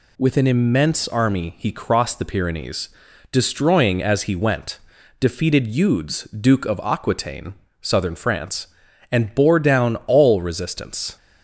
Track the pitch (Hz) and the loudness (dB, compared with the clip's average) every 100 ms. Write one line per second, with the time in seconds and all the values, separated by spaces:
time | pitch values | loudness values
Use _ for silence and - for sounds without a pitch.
0 | _ - 131 139 131 123 120 123 156 160 | _ -2 0 2 2 2 2 2 2 0
1 | - 117 113 98 82 - 110 - - 113 | -4 -2 0 -2 -4 -6 -8 -8 0 2
2 | 120 - - 98 87 82 62 - - _ | 2 -4 -4 -2 -2 -4 -8 -10 -12 _
3 | - - - 131 120 - 147 180 113 90 | -20 -20 -2 0 0 0 2 4 4 0
4 | 101 101 - 90 107 82 - - - _ | 0 -2 -2 -2 -2 -2 -8 -16 -20 _
5 | - _ 127 - 160 147 113 120 196 104 | -20 _ -2 0 2 2 0 0 0 0
6 | 76 - - 107 127 135 113 98 107 - | -4 -12 -10 -2 2 2 2 -4 -4 -4
7 | - 92 80 67 82 - _ _ - 104 | -2 -4 -6 -12 -14 -18 _ _ -2 0
8 | 90 82 120 92 71 - - _ _ _ | 0 -4 -4 -4 -6 -10 -12 _ _ _
9 | _ 123 107 135 147 170 147 135 120 117 | _ -2 0 2 4 4 4 2 0 -2
10 | - 131 139 101 87 85 87 - - - | 2 6 6 4 0 -6 -8 -10 -12 -10
11 | - - _ _ | -12 -14 _ _